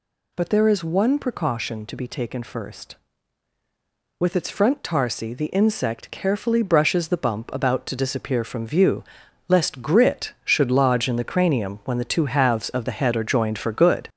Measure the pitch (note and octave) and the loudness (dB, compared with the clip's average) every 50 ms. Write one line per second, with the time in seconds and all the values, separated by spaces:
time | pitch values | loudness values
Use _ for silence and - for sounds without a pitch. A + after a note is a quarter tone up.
0 | _ _ _ _ _ _ _ - F3 - G#3+ G#3+ G#3+ A3 G#3+ F3+ E3 E3 E3 F#3+ | _ _ _ _ _ _ _ -6 -2 0 2 4 4 4 2 2 0 0 0 2
1 | G#3+ B3 C#4 C#4+ - C4 - - E3 C#3 A#2 A#2 - - A#2 A2 G#2+ - - B2 | 2 2 0 0 -2 -4 -4 -2 -2 -2 0 -2 -4 -6 -6 -8 -8 -10 -8 -8
2 | B2+ B2 - - A#2+ A2+ - B2 A#2 - - A#2+ G#2 A#2 - - - _ - _ | -8 -8 -4 -6 -4 -4 -4 -8 -8 -6 -8 -8 -8 -8 -12 -16 -18 _ -20 _
3 | _ _ _ _ _ _ _ _ _ _ _ _ _ _ _ _ _ _ _ _ | _ _ _ _ _ _ _ _ _ _ _ _ _ _ _ _ _ _ _ _
4 | _ _ _ _ F3 F3 - F3+ - - - - G3+ A#3+ D4 - - - E3+ D3 | _ _ _ _ -2 0 0 -2 -4 -4 -2 2 2 2 2 -2 -4 -2 0 0
5 | C3 A#2 - - A#2 A2 A#2+ B2+ D3+ - - G3 G#3+ A3 G#3 - - A2+ A#2 - | 0 0 -2 -6 -6 -8 -4 -4 -6 -2 2 2 2 2 2 0 -4 -4 -4 -6
6 | - - - - - F#3+ G3+ G3+ - A#3+ A3+ A#3 A3 F3+ E3+ D3+ D3+ - - F3 | -10 -16 -14 -4 -2 -2 -2 0 0 0 0 0 2 4 4 4 4 2 0 -2
7 | E3 - F3+ - - A#2+ G#2 G#2+ C3 - - C3 C3+ B2+ B2 B2+ - - C#3+ A#2+ | 0 0 -2 0 0 -2 -2 -2 -6 -8 -6 -2 0 0 0 0 -2 -6 -4 -4
8 | C3 B2+ - A#2+ - - C#3 A#2+ A#2 - - A#2 A2+ A2 C#3+ F3 G3 D3+ G2+ A2 | -4 -2 -4 -8 -4 -2 -2 -2 -2 -2 -6 -6 -6 -2 2 4 4 4 2 -2
9 | - - - - - _ _ _ _ - F3+ F3+ D#3 - - B2+ A#2 C3 D#3+ A3 | -6 -16 -20 -20 -20 _ _ _ _ 2 2 2 2 0 -8 -8 -4 2 4 6
10 | B3 - D#2+ - - - - _ _ - - - C#3 A#2+ B2+ C3+ C3+ C3 B2 A#2+ | 6 4 2 -2 -10 -12 -12 _ _ -2 2 2 2 2 4 4 4 4 2 2
11 | - C3 A#2+ A#2+ A#2+ - - F#3 F3+ F3 D3 A#2+ G#2 F#2+ G2+ G#2 _ - B2 B2 | 0 0 0 -2 -2 0 0 2 2 4 2 2 0 -4 -6 -8 _ -4 -2 -2
12 | A#2+ - - F3 D3+ B2+ A#2+ D3 C3+ B2+ A#2 A2+ - - - B2+ A2+ A#2+ A2 - | -2 -2 0 0 0 0 2 2 4 4 2 0 -2 -4 -6 -4 -4 -4 -4 0
13 | C#3+ B2 A2+ A2+ A2 - - A#2+ A2 A2 G#2+ - - A2+ A2 - E3+ F3 - - | 0 0 0 0 -2 0 0 2 2 0 -2 -2 -4 -6 2 4 4 4 4 0
14 | - - _ | -4 -12 _